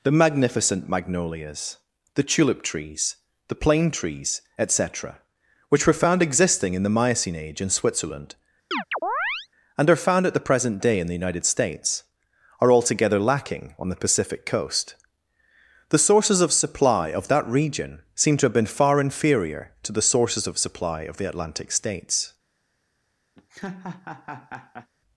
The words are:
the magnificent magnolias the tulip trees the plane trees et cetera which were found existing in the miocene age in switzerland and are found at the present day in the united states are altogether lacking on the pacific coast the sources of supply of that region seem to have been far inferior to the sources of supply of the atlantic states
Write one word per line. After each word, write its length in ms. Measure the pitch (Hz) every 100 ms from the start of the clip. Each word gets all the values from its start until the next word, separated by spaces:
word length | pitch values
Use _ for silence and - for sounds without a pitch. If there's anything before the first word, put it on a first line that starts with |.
the 80 | 135
magnificent 760 | 156 160 143 123 117 - 95 -
magnolias 880 | 92 87 90 85 82 76 73 - - _ _ _
the 80 | -
tulip 400 | 143 - 139 -
trees 540 | - 80 78 78 - - _ _ _
the 60 |
plane 360 | - 151 151 165
trees 500 | - 87 71 69 - _ -
et 140 | 110
cetera 480 | - 87 - - - _ _ _ _ _
which 180 | 143 -
were 120 | 151
found 220 | 175 180
existing 520 | 170 139 185 - 95
in 100 | 92
the 40 | 101
miocene 460 | 110 123 117 98
age 260 | 82 78 73
in 80 | 95
switzerland 680 | - 120 92 80 71 73 - _ _ _ 294 - - 370 523 831 - - _ _ -
and 120 | 151
are 140 | 165
found 240 | - 185 185
at 60 |
the 80 | -
present 420 | - 127 123 98
day 160 | 120 104
in 80 | 87
the 60 |
united 320 | 87 90 85
states 580 | - - 107 73 - - _ _ _ _ _ _
are 140 | 123
altogether 480 | 123 120 110 107 101
lacking 540 | 107 139 - 80 - -
on 80 | 90
the 80 |
pacific 500 | 90 95 - 101 -
coast 520 | - 110 71 - - - _ _ _ _ _ _ _ _ _
the 80 | 156
sources 420 | - 208 208 190
of 100 | 165
supply 640 | - 147 - 135 104 80
of 160 | 87 -
that 180 | 143 -
region 560 | 127 156 - 69 73 _ -
seem 200 | 156 143
to 80 | 131
have 60 |
been 140 | 117 110
far 320 | - 143 143
inferior 720 | 139 - 156 127 82 71 - _
to 100 | -
the 100 | 107
sources 420 | - 127 117 -
of 140 | 95 80
supply 440 | 90 - 85 80
of 160 | 76 80
the 100 | 95
atlantic 420 | 85 80 - -
states 640 | - 113 92 - - - _ _ _ _ _ _ _ _ _ _ _ _ - 196 185 185 170 - 151 - 135 - 127 - 123 - _ _